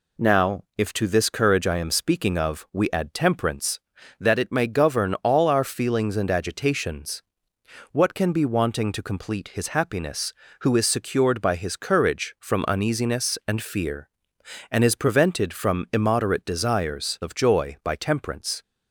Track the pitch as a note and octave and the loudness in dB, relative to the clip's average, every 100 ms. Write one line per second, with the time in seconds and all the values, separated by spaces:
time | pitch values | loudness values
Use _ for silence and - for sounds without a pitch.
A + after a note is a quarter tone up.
0 | _ - A2+ G2+ F#2 F#2+ _ - G#2 - | _ -2 4 4 4 -2 _ -4 -4 -2
1 | G#2 A2 - - A2 F#2+ F#2 F2 E2 - | 2 2 0 2 4 4 2 -2 -2 -2
2 | - F3 G#2+ F2 D#2+ D2+ - F#2+ G#2+ E2+ | 0 0 0 0 -2 -4 -8 -2 0 0
3 | D2+ - F3 F3 E2+ C#2+ - - _ _ | -4 0 0 0 -4 -4 -6 -8 _ _
4 | - _ G#2 A2 B2+ B2+ A#2 A2+ D3+ B2+ | -20 _ 0 2 0 0 0 2 2 2
5 | G2 F#2+ A#2+ C#3+ E3 C#3 C3+ - A#2+ A#2 | 0 0 2 2 4 2 0 -2 0 0
6 | G#2+ G2+ F#2+ F2+ E2+ - C#3+ C#3 F#2 D2 | 0 0 0 0 -2 -2 -2 -2 -6 -8
7 | D2 - _ _ _ _ _ - - C3 | -10 -12 _ _ _ _ _ -20 -6 2
8 | F3+ - F#3 E3 C#3 A2+ A#2 A2+ G#2+ G2 | 2 2 0 2 0 2 0 0 -4 -4
9 | - F#2+ - G#2+ - - - D3+ E3+ F#2+ | -6 -8 -4 -6 -6 -8 -4 -4 -4 -6
10 | D2+ - - _ - - C#3 A#2+ A2+ A#2+ | -6 -6 -8 _ -20 -2 2 2 2 -2
11 | - C3+ B2+ A#2 G2 F2 F#2 - - F#3+ | -2 2 2 2 0 0 -4 -8 0 2
12 | G2+ C#2+ - - - G2+ - G2 G#2+ A2+ | 2 0 -8 -12 -2 -2 0 0 0 0
13 | A#2+ A#2+ - - - G#2+ - G#2 D#2+ C#2+ | 0 0 -2 -4 -4 -4 -4 -4 -4 -6
14 | - _ _ _ - - - A2 A#2+ - | -12 _ _ _ -18 -18 -4 2 2 2
15 | C3+ A2+ F3 F3 F#2 - G#2+ F2+ - A2+ | 2 4 2 2 -4 0 0 0 0 0
16 | G#2+ A2+ G#2 F2 - F2 A2+ A2+ D#2+ C#2+ | 2 2 2 0 -2 -4 0 0 -2 -4
17 | - - E2+ - B2+ F#2+ C#2+ D2 E2 D2+ | -8 -6 -8 0 2 2 0 -6 -6 -4
18 | - D3+ - C2+ - - _ _ _ | -2 -4 -4 -8 -8 -10 _ _ _